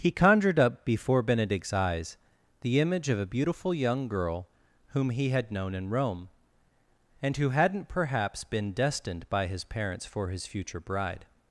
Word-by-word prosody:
He 175 - +5
conjured 195 +1 +7
up 125 -5 +5
before 125 +3 +2
Benedict's 110 -6 +1
eyes 90 -4 -1 0.4
the 125 +3 +3
image 170 0 +1
of 125 -6 +2
a 100 - -2
beautiful 155 - -1
young 130 -5 0
girl 90 -4 -3 0.5
whom 135 -2 +1
he 135 +3 0
had 130 -4 0
known 95 -1 -4
in 95 +1 -6
Rome, 110 -8 -1 0.9
and 135 0 -1
who 145 -1 +2
hadn't 180 +7 +3
perhaps 135 - -1
been 105 -3 -3
destined 100 - -2
by 100 -1 +1
his 90 -1 -6
parents 100 -1 -5
for 100 -3 -5
his 90 -1 -6
future 95 -3 -7
bride. 95 +2 -5
115 Hz, 165 wpm, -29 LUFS, 95-140 Hz, 0.9 s, conjured